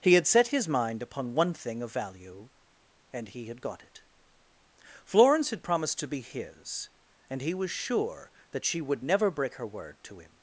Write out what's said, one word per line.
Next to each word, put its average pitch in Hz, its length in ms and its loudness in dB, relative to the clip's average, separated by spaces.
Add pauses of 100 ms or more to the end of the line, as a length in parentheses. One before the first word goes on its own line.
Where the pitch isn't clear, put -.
He 180 120 8
had 175 120 8
set 240 220 6
his 262 200 0
mind 117 360 0
upon 123 320 -6
one 170 180 4
thing 117 300 -6
of 117 80 -8
value, 95 580 -8 (640)
and 117 160 -8
he 120 160 -10
had 120 160 -10
got 104 220 -8
it. - 180 -20 (1040)
Florence 269 460 6
had 185 120 -8
promised 165 360 -2
to 151 80 -6
be 135 140 -4
his, 82 680 -10 (400)
and 131 120 -6
he 151 120 -2
was 185 180 -4
sure 123 600 -4 (200)
that 131 140 -6
she 165 160 -2
would 135 240 -2
never 196 260 2
break 143 260 -2
her 123 120 -6
word 92 360 -12
to 98 160 -14
him. 82 240 -20